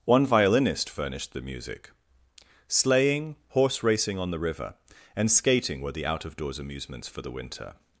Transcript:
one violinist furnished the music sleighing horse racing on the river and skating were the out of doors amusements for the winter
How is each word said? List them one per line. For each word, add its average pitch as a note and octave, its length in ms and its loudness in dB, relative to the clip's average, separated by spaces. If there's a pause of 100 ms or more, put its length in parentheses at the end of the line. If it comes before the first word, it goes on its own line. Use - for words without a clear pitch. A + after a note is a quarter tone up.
one B2+ 200 6
violinist G#2+ 640 2
furnished C#2 440 -8
the C2 80 -8
music B1 500 -12 (760)
sleighing C#3+ 680 2 (140)
horse C3 340 2
racing G#2+ 340 2
on F2+ 140 -2
the E2+ 80 -4
river D#2 340 -4 (420)
and A2 160 2
skating A#2+ 500 2
were C#2 100 -6
the C#2+ 160 -6
out D#2+ 180 -4
of D#2 100 -10
doors C#2 220 -6
amusements C#2 500 -12
for - 140 -12
the C2 100 -10
winter B1 440 -12 (240)